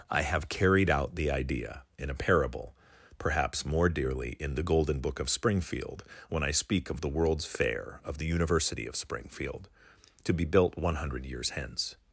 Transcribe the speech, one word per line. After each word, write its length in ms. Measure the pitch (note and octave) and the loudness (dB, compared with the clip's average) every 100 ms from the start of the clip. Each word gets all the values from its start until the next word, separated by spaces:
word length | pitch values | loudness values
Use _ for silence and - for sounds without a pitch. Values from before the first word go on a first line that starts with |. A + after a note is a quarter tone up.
| _ | _
I 120 | D2 | -2
have 260 | D2 D2+ - | 2 0 -2
carried 400 | - F#2+ F#2+ F#2 | 2 6 6 6
out 260 | D2 C2+ | 2 0
the 160 | D#2+ D2 | -2 0
idea, 520 | C#2 C2+ B1 A1 - - - | 0 0 -4 -4 -12 -16 -10
in 100 | C#2 | -6
a 60 | |
parable, 580 | C#2 - F2 C2 A#1 G1+ - - - - - | -2 4 4 4 -4 -12 -16 -20 -20 -20 -4
perhaps 480 | F#2 D#2 B1+ - | 0 0 0 -2
more 240 | C#2+ D#2 F2 | 0 4 4
dearly 460 | D#2 C2 B1+ A#1+ - | 2 -2 -2 -6 -6
in 160 | C#2+ | -4
The 80 | C#2 | -2
Golden 360 | D#2+ D#2+ D2+ C#2+ | 2 4 4 0
Book 200 | C#2 - | -2 -4
of 100 | C#2 | -4
Springfield, 760 | - A#2 G2+ E2 - - - - - - | 0 2 2 0 -6 -6 -12 -16 -20 -4
when 140 | E2 | -2
I 80 | C#2+ | 0
speak 380 | D2 - F#2+ - | -2 0 -2 0
of 120 | C2+ | -4
the 80 | D2 | -2
World's 360 | D2 E2 D#2 | 2 2 2
Fair 560 | - - B1 A1+ - - | -4 0 0 0 -8 -10
of 140 | - C#2+ | -10 -4
the 80 | |
University 600 | D#2+ E2+ E2 E2 - B1 A1+ | -2 0 2 2 2 -4 -8
of 80 | |
Springfield, 760 | - - - - - C#2 - - _ - - - _ | -8 -8 -8 -8 -8 -8 -8 -14 _ -20 -20 -20 _
to 100 | - | -2
be 120 | F2 | 0
built 320 | E2 F#2+ F2+ - | 4 4 4 2
one 180 | E2 | -2
hundred 300 | D2+ D#2 B1 | -2 -4 -6
years 260 | B1+ B1 A#1+ | -6 -6 -6
hence. 440 | - A#1+ A#1 - - _ | -6 -6 -6 -8 -10 _